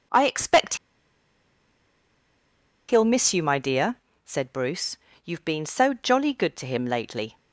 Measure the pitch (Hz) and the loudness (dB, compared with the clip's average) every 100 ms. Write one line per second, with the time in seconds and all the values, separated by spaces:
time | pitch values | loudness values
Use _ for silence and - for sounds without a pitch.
0 | _ 240 277 - - 339 - - _ _ | _ 0 0 -2 2 2 2 -12 _ _
1 | _ _ _ _ _ _ _ _ _ _ | _ _ _ _ _ _ _ _ _ _
2 | _ _ _ _ _ _ _ _ - 233 | _ _ _ _ _ _ _ _ 2 4
3 | 220 254 - 185 151 139 135 131 185 247 | 6 4 2 0 0 0 0 0 0 -4
4 | _ _ - - 131 135 127 175 - - | _ _ -8 -6 -6 -4 -4 -4 -8 -10
5 | _ _ - 170 - 156 156 - 269 262 | _ _ -10 -8 -4 -4 -6 0 0 0
6 | - 254 294 262 165 - 131 123 123 120 | 0 0 0 -2 -4 -4 -6 -4 -2 -4
7 | 110 117 110 _ _ | -4 -8 -8 _ _